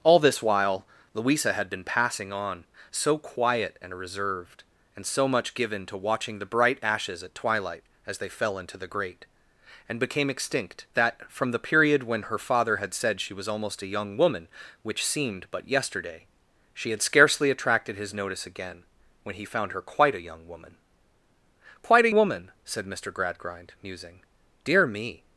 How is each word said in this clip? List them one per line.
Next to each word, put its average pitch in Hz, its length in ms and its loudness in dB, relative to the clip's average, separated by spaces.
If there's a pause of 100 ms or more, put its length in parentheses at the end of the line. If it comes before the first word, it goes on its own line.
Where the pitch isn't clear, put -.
All 165 160 10
this 143 220 6
while, 101 460 2 (260)
Louisa 117 400 2
had 98 160 -2
been 95 140 -8
passing 110 500 -2
on, 101 320 -6 (240)
so - 280 0
quiet 117 640 0
and 92 160 -12
reserved, 92 640 -6 (320)
and 101 100 -14
so 135 220 2
much 127 260 0
given 107 340 -4
to 104 100 -10
watching 107 420 -2
the 101 60 -8
bright 120 360 2
ashes 107 420 -2
at 87 120 -16
twilight 98 480 -2 (240)
as 101 100 -8
they 101 120 -8
fell 104 280 -2
into 92 200 -12
the 92 100 -10
grate, 92 400 -6 (600)
and 117 120 -6
became 139 300 0
extinct, - 680 -6
that - 340 0
from 127 220 -2
the 117 80 -2
period 151 440 4
when 113 200 -2
her 107 160 -4
father 113 380 2
had 98 160 -4
said 107 280 -2
she - 120 -6
was 98 140 -8
almost 107 360 -4
a 98 100 -8
young 104 240 -4
woman, 113 300 2 (340)
which - 240 -4
seemed 113 460 -4
but - 160 -8
yesterday, 87 580 -4 (480)
she - 180 -6
had 107 100 -2
scarcely 147 480 6
attracted 117 480 0
his 101 160 -8
notice 98 320 -4
again, 92 400 -12 (380)
when 101 120 -8
he 104 100 -10
found 104 280 -4
her 92 80 -4
quite 143 340 2
a 87 60 -8
young 82 260 -16
woman. 82 300 -18 (1040)
'Quite 233 240 6
a 226 60 4
woman,' 165 380 2 (140)
said 101 220 -6
Mister 95 260 -8
Gradgrind, 87 680 -6
musing. 90 440 -14 (400)
'Dear 170 240 4
me! 107 360 -8 (120)